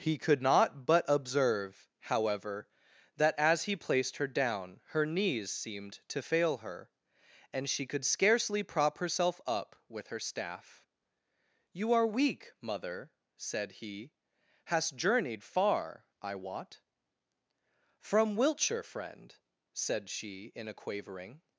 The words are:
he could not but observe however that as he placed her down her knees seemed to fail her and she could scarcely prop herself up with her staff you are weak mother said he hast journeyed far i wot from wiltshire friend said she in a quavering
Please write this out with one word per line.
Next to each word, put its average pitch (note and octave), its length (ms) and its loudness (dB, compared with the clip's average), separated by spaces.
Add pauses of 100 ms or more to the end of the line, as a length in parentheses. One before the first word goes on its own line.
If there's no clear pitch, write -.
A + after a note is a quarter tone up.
he D#3+ 160 0
could C#3+ 240 4
not C#3+ 460 4
but E3 200 6
observe B2 800 2 (120)
however G#2 680 -2 (500)
that D3+ 200 4
as D#3+ 280 4
he G3+ 100 0
placed C3 420 0
her D3 80 0
down A2+ 640 -2
her D#3 180 0
knees D#3 460 0
seemed G2+ 560 -8
to - 160 -6
fail E3 340 2
her G2 320 -10 (640)
and C3+ 160 -4
she - 160 -4
could C3+ 180 -4
scarcely G#3 600 2
prop D3+ 340 0
herself F3 480 -2
up A2+ 300 -2 (120)
with G#2+ 200 -10
her A2+ 120 -8
staff - 680 -10 (840)
you A3 220 0
are A#3 140 6
weak A3+ 520 0
mother G2+ 520 -6 (260)
said G#2 360 -6
he G#2 400 -10 (520)
hast D#3+ 300 -2
journeyed D3+ 480 0
far D#3 640 0 (140)
i G2+ 140 -6
wot G2 460 -10 (1200)
from G#3+ 360 2
wiltshire A#3 480 0
friend - 520 -12 (380)
said G#2+ 340 -4
she G2 460 -10
in A2+ 120 -10
a G#2+ 80 -8
quavering G2+ 680 -10 (160)